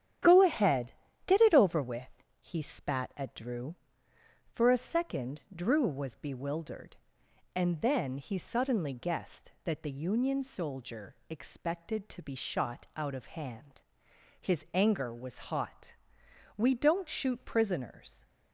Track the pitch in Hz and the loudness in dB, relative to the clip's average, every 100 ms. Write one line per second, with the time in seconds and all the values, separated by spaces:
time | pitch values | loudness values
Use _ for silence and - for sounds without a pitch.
0 | _ _ 339 359 370 - 196 135 120 - | _ _ 8 10 8 4 2 2 -2 -12
1 | _ _ - 392 453 311 190 165 123 120 | _ _ 2 6 8 8 6 2 -2 -6
2 | 131 - _ _ - 165 147 - - 131 | -8 -20 _ _ -8 -6 -6 -6 -4 -4
3 | 131 - 139 - 117 120 127 175 _ _ | -4 -8 -8 -8 -6 -6 -6 -10 _ _
4 | _ _ _ _ _ - 240 247 - 339 | _ _ _ _ _ 2 4 4 0 -2
5 | 339 147 123 147 _ 160 180 311 226 135 | -2 -6 -6 -8 _ -6 0 2 2 -2
6 | 139 - 147 127 139 156 151 110 92 - | -6 -6 -8 -4 -4 -4 -6 -12 -12 -20
7 | _ _ _ _ _ 180 180 165 247 277 | _ _ _ _ _ -2 0 0 0 0
8 | 135 135 - 190 - 233 269 226 151 123 | -2 -6 -4 -6 -4 -2 0 0 -2 -4
9 | 175 147 92 - - _ - 156 147 135 | -4 -4 -6 -18 -20 _ -6 -4 -6 -4
10 | 165 226 262 277 262 - 156 135 - 113 | -2 0 0 -2 -4 -6 -6 -6 -8 -12
11 | 101 - _ 165 - - 170 170 - 214 | -12 -18 _ -12 -10 -8 -6 -6 -6 -6
12 | 196 - 151 135 - 190 127 123 - - | -6 -12 -10 -8 -4 -2 -2 -6 -12 -6
13 | 147 131 - - 139 110 143 - _ _ | -4 -6 -10 -10 -8 -10 -16 -20 _ _
14 | _ _ _ _ - 175 - 180 214 180 | _ _ _ _ -2 -2 0 2 2 2
15 | 123 120 127 - - 151 120 - - - | -2 -6 -10 -12 -4 -4 -4 -8 -20 -20
16 | _ _ - - - - 240 247 294 370 | _ _ -20 -20 -18 -2 0 4 4 2
17 | 359 - 262 247 - 226 208 165 123 110 | -2 -4 -2 -4 -2 0 0 -2 -4 -12
18 | - - _ _ _ | -20 -20 _ _ _